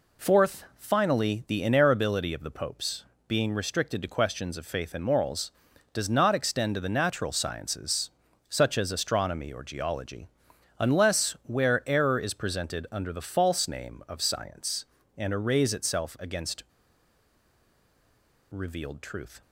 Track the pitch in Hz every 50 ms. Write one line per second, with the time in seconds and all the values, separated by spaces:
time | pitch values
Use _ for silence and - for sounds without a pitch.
0 | _ _ _ _ - - 190 202 196 190 - - - - _ _ - - 202 208
1 | 208 175 139 113 110 107 104 110 123 - 110 101 82 113 123 139 147 143 127 104
2 | 107 107 101 98 87 85 80 76 78 76 - - 85 73 - - - - - -
3 | - _ _ _ _ _ 113 110 113 107 104 104 98 - - 170 - - - 98
4 | 90 95 - - 113 101 - - 98 90 85 82 80 - - 95 85 - - 82
5 | 85 113 147 131 87 67 71 - - - _ _ _ _ _ - _ _ _ 113
6 | 104 95 117 135 170 208 202 160 - - - 123 113 107 101 98 90 92 104 135
7 | 160 175 - - - 73 - - - 71 58 57 52 - - - 53 73 - -
8 | - - _ _ _ _ _ _ _ _ - - 147 127 - - 101 90 95 85
9 | - - 117 104 95 92 87 80 71 71 65 62 67 67 71 69 71 82 85 67
10 | 65 - 65 57 - - _ _ _ _ - _ _ _ _ _ 113 123 139 175
11 | 208 220 190 - - - - - _ - 117 131 131 127 123 - - - 143 147
12 | 147 135 131 123 - 104 - - - 95 87 92 87 82 - 85 82 - 107 101
13 | 92 90 85 85 - - - 175 180 185 175 - - - 69 64 62 60 58 -
14 | - - - 82 - - - - - - - - - - - - - _ _ _
15 | _ _ _ - 104 98 101 101 107 117 131 143 143 117 107 85 - - - 87
16 | 80 82 - - 92 87 90 87 82 - - - - _ _ _ _ _ _ _
17 | _ _ _ _ _ _ _ _ _ _ _ _ _ _ _ _ _ _ _ _
18 | _ _ _ _ _ _ _ _ _ _ 104 95 95 87 82 85 76 71 73 73
19 | - - - 92 67 - - - _ _